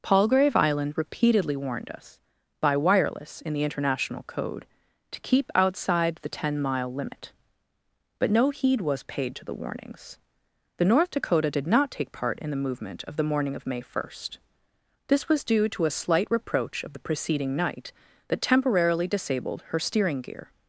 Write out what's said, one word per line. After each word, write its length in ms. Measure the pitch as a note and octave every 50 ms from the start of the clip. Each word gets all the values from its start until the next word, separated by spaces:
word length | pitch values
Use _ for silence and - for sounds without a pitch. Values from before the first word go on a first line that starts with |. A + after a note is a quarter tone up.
| -
Palgrave 520 | - G3 F#3+ G3+ A3 C4 C4+ C#4+ D4 B3
Island 420 | F3+ D#3+ D3+ D3 D3 C#3+ D3 D3+
repeatedly 580 | - D#3 _ - - A#3 A#3 A#3 G#3+ E3+ D3+ C#3+
warned 360 | C#3 C#3+ C3 A#2+ - - -
us, 280 | - - - - - _ _ _ _ _ _ _ _ _
by 160 | - D3 C#3+
wireless, 680 | C#3+ D3 F3 G3+ G3 D3+ - - - D3+ - - -
in 120 | - D#3 D3+
the 100 | D3 D3
international 600 | D3+ - - C#3+ C#3 C3 - - - A#2+ - -
code, 420 | - - - - - - - - _ _ _ _ _ _ _ _ _
to 80 | - -
keep 320 | - - B3+ C4+ C#4 - -
outside 640 | - F#3+ F#3+ F#3 - - - F3+ E3+ E3 E3+ E3 -
the 80 | - -
ten 300 | - - - D3+ D3 D3
mile 320 | C#3 C#3 C3 B2+ B2+ B2+
limit; 420 | B2+ C#3 C3+ - - _ - - _ _ _ _ _ _ _ _ _ _ _ _ _ _ _ _ _
but 140 | _ - A#2
no 180 | G#3 A3 B3+ C#4+
heed 320 | C#4 - - C4 C4 A#3
was 220 | F3+ D3+ C#3 C3 -
paid 320 | - - - C3+ B2 B2
to 100 | - -
the 80 | - B1+
warnings. 640 | - - A1+ - - - - - - - - - _ _ _ _ _ _ _ _ _ _ _ _
"The 80 | _ F3
North 260 | F#3 A3+ C#4+ F4+ -
Dakota 400 | - C#4 - - F3+ D#3+ D3+ D3+
did 160 | C#3+ D3 C#3
not 240 | D#3 G3+ C4 C#4+ C4+
take 200 | - - D3 -
part 280 | - - B2 A#2+ - -
in 100 | - D3+
the 140 | D3 C#3 C#3
movement 400 | C3+ B2+ - A2 G2+ F2+ - -
of 120 | - D3+
the 140 | D3+ D3+ D#3
morning 260 | D3+ D3 C#3+ C#3 C#3
of 120 | C#3+ -
May 140 | C3+ B2+ B2
first. 580 | B2+ - - - - - - - - - - - _ _ _ _ _ _ _ _ _ _ _ _ _
This 220 | - C#4 C#4+ - -
was 140 | D#4 C#4+ -
due 260 | - A3+ G#3+ G#3 G#3+
to 160 | - - E3
a 60 | D#3
slight 380 | - - - - E3 E3 G#3+ -
reproach 520 | A#3 A3+ _ - - C3+ A#2 - - - -
of 100 | -
the 80 | C#3+ -
preceding 540 | _ - D#3 - - - D#3 C#3 C#3+ C3+ C3+
night 380 | D#3 F3 D#3 - - - - _ _ _ _ _ _ _
that 120 | _ - -
temporarily 680 | - - B3+ C4 B3+ C4+ G#3+ F3+ E3+ E3+ E3+ E3 F3
disabled 560 | F3 G3 G3+ - - C3 B2+ - - G2+ - -
her 120 | - - E3
steering 420 | - - - G#3+ G3+ F3 C#3+ C3
gear. 280 | B2 - G1+ - - _ _ _ _